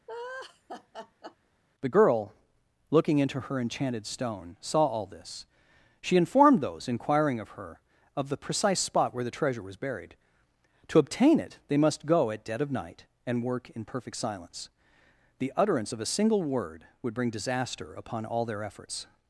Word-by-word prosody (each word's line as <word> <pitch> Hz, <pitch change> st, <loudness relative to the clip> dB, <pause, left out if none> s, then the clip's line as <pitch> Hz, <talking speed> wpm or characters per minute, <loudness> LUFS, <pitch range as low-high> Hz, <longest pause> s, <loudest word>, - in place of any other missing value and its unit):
The -, -, -2 dB
girl, 110 Hz, -, +5 dB, 0.6 s
looking 155 Hz, -1 st, +4 dB
into 135 Hz, 0 st, 0 dB
her 135 Hz, 0 st, -5 dB
enchanted 115 Hz, -2 st, -4 dB
stone, 105 Hz, -9 st, -7 dB
saw 155 Hz, -1 st, +3 dB
all 110 Hz, -7 st, -3 dB
this. -, -, -13 dB, 0.6 s
She 180 Hz, -, +3 dB
informed 260 Hz, -, +8 dB
those -, -, -6 dB
inquiring 140 Hz, +1 st, +1 dB
of 100 Hz, -, -11 dB
her, -, -, -15 dB, 0.4 s
of 140 Hz, -1 st, -4 dB
the 140 Hz, -, -3 dB
precise 185 Hz, +3 st, +1 dB
spot -, -, +2 dB
where 125 Hz, 0 st, -4 dB
the 120 Hz, -, -5 dB
treasure 125 Hz, -4 st, -2 dB
was 95 Hz, 0 st, -14 dB
buried. -, -, -8 dB, 0.7 s
To 160 Hz, -, +7 dB
obtain 260 Hz, -, +5 dB
it -, -, -10 dB
they 145 Hz, -, +1 dB
must 155 Hz, 0 st, +2 dB
go 165 Hz, -9 st, +4 dB
at 110 Hz, 0 st, -9 dB
dead 110 Hz, +5 st, -5 dB
of 145 Hz, -2 st, -2 dB
night, 90 Hz, -8 st, -7 dB, 0.2 s
and 120 Hz, -1 st, -1 dB
work 125 Hz, 0 st, -4 dB
in 110 Hz, -2 st, -11 dB
perfect -, -, -9 dB
silence. -, -, -7 dB, 0.7 s
The 130 Hz, +1 st, -4 dB
utterance 105 Hz, +3 st, +1 dB
of 120 Hz, -, -8 dB
a 110 Hz, -, -5 dB
single 210 Hz, -, +3 dB
word 120 Hz, -, -4 dB, 0.2 s
would 120 Hz, -4 st, -5 dB
bring 125 Hz, 0 st, -1 dB
disaster 120 Hz, +2 st, -4 dB
upon 110 Hz, -1 st, -8 dB
all 115 Hz, +1 st, -2 dB
their 105 Hz, -2 st, -6 dB
efforts. 100 Hz, -, -9 dB
125 Hz, 165 wpm, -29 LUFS, 110-150 Hz, 0.7 s, informed